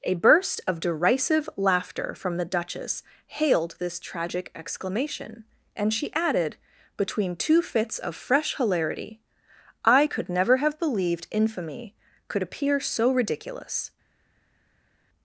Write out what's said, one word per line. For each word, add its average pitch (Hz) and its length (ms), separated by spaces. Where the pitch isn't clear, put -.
A 185 120
burst 262 500
of 170 140
derisive 202 760
laughter 185 600
from 175 220
the 175 80
duchess - 580
hailed 190 500
this 175 220
tragic 175 560
exclamation, 190 920
and 214 180
she - 200
added, 240 440
between 190 380
two 311 260
fits 226 380
of - 160
fresh - 400
hilarity: 180 680
"I 269 220
could 220 240
never 190 280
have 294 220
believed 190 520
infamy 196 680
could 190 120
appear 277 380
so 247 320
ridiculous!" - 800